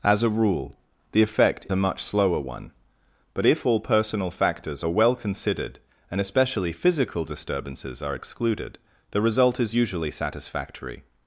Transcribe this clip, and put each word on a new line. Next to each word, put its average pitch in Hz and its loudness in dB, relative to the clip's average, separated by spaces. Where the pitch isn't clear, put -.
As 104 4
a 117 2
rule 101 0
the 107 6
effect - 2
a 95 2
much 95 -2
slower 95 2
one, 60 -10
but 98 -2
if 143 4
all 117 4
personal 107 0
factors 82 -2
are 85 0
well 113 4
considered 95 -4
and 95 -2
especially 101 0
physical 147 0
disturbances 69 -8
are 69 -4
excluded, 104 -4
the 104 2
result 120 4
is 110 0
usually 98 0
satisfactory. 71 -8